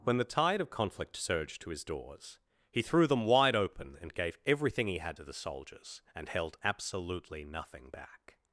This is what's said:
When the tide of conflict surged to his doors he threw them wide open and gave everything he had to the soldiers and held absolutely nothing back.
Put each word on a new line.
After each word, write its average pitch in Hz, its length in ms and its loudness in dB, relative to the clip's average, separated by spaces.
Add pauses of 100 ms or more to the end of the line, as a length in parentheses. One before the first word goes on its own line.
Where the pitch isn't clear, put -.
When 123 140 4
the 123 60 2
tide 175 380 2
of 160 100 -4
conflict - 440 -2
surged 80 460 -2
to - 80 -10
his 76 140 -8
doors 69 560 -10 (320)
he 120 100 0
threw 165 240 4
them 123 220 2
wide 131 280 8
open 73 460 -2
and 82 120 -10
gave 87 320 -4
everything 139 420 2
he 92 100 -2
had 80 180 -6
to 76 100 -14
the 69 80 -12
soldiers - 720 -10 (120)
and 78 140 -10
held 82 340 -4
absolutely 90 800 -4
nothing 80 460 -10
back. - 500 -18 (140)